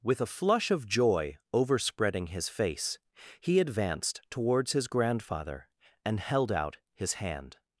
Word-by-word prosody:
With 130 +3 +2
a - - +1
flush 210 +4 +2
of 160 - +1
joy 95 -9 +3 0.2
overspreading 105 -8 +2
his 85 -1 -3
face, - - -1 0.4
he 180 +2 +4
advanced 110 - 0
towards 125 +2 +2
his 140 -4 +1
grandfather 105 - -2 0.3
and 105 0 -1
held 130 +3 +1
out 75 -7 -2 0.2
his - - -1
hand. 70 -2 -7
115 Hz, 140 wpm, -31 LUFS, 90-130 Hz, 0.4 s, he